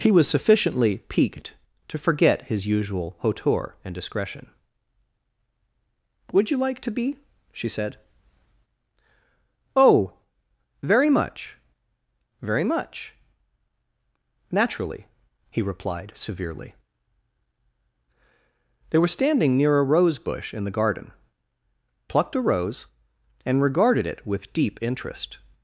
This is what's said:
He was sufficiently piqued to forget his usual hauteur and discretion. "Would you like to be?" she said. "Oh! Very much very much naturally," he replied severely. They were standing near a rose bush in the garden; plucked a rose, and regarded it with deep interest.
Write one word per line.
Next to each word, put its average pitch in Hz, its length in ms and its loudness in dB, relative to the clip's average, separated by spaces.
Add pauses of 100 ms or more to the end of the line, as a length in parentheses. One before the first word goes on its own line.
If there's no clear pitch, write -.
He 220 100 4
was 175 160 6
sufficiently 127 680 2 (120)
piqued - 460 -2 (340)
to 156 80 -8
forget 151 500 2
his 101 180 -2
usual 101 540 -2
hauteur - 640 -2
and 90 100 -8
discretion. - 560 -8 (1800)
"Would 214 180 2
you 285 60 2
like 262 280 -2
to 220 80 -4
be?" 247 260 -4 (340)
she - 160 -8
said. 107 300 -6 (1800)
"Oh! 170 380 6 (680)
Very 233 280 2
much - 480 -2 (840)
very 113 240 -2
much - 500 -6 (1400)
naturally," - 560 -2 (440)
he 120 120 -2
replied 95 540 -6
severely. 90 600 -8 (2250)
They 156 80 4
were 170 160 0
standing 226 420 2
near 147 220 4
a 135 100 0
rose 160 280 2
bush - 360 -8
in 104 100 -6
the 101 140 -4
garden; 107 340 -2 (1000)
plucked - 240 0
a 262 60 -2
rose, 107 460 -2 (580)
and 131 180 0
regarded 147 440 2
it - 200 -8
with - 280 -6
deep 135 280 -2
interest. - 540 -8 (280)